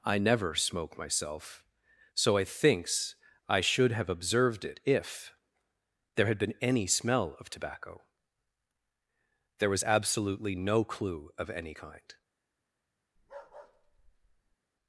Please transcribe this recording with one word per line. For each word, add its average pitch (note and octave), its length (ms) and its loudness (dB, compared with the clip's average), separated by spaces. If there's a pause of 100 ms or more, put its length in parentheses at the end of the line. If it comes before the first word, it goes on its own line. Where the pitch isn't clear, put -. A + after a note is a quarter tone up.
"I G#2 140 2
never G2+ 380 2
smoke - 420 -4
myself, D2+ 680 -6 (500)
so G#2+ 220 4
I G2 80 4
thinks - 720 2 (320)
I G2 120 4
should B2 300 4
have A2 180 -2
observed G2+ 560 0
it C#2 200 -10
if - 500 -2 (800)
there G#2 120 4
had G#2+ 120 0
been G#2 220 -2
any B2 260 2
smell A2+ 540 0
of - 100 -18
tobacco. - 520 -12 (1600)
There G#2 120 2
was G2 120 0
absolutely G#2 760 0
no G#2 300 2
clue E2 540 -6
of F2 100 -6
any D#2+ 260 -8
kind. - 440 -16 (2750)